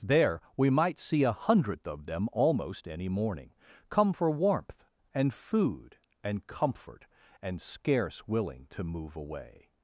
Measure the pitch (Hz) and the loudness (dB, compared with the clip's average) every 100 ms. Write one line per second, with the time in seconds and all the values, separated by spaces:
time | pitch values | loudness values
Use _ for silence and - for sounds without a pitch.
0 | 101 147 135 82 - - 135 135 180 - | 4 4 4 0 -8 2 4 4 2 -2
1 | - 156 131 107 - 220 110 82 85 76 | -2 2 2 2 4 4 4 -4 -8 -8
2 | 76 82 104 - 143 127 73 95 85 80 | -6 -4 -2 2 2 2 -2 -8 -10 -6
3 | 92 98 110 80 64 _ _ - _ - | -4 -2 -2 -4 -12 _ _ -20 _ 0
4 | 208 180 165 151 196 160 - - _ _ | 2 2 -2 2 0 0 -4 -20 _ _
5 | _ 139 139 - - 220 180 71 60 - | _ -2 -2 -2 -2 0 0 -2 -14 -20
6 | _ _ 104 104 - - 147 - - 55 | _ _ -6 -6 -8 -2 -2 -2 -14 -20
7 | - _ _ _ 98 90 - - - 135 | -20 _ _ _ -8 -6 -10 -6 0 0
8 | 87 - - 110 90 64 67 - 85 82 | 0 -8 -4 -2 -2 -8 -14 -8 -6 -6
9 | 78 78 73 76 60 50 _ _ | -8 -10 -10 -10 -12 -20 _ _